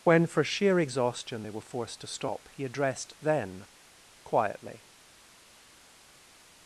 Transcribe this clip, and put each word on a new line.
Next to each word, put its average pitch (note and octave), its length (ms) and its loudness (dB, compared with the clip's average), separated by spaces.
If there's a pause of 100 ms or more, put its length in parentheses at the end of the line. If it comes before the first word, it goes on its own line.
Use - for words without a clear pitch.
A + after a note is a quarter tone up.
When E3 220 8
for D#3 180 0
sheer F#3+ 360 2
exhaustion B2 640 -2
they G#2+ 80 -8
were G#2+ 100 -8
forced - 400 -8
to - 80 -14
stop, - 460 -8
he C#3 100 -8
addressed C3 560 -2
then! G2+ 480 -2 (560)
quietly. A2+ 640 -2 (1800)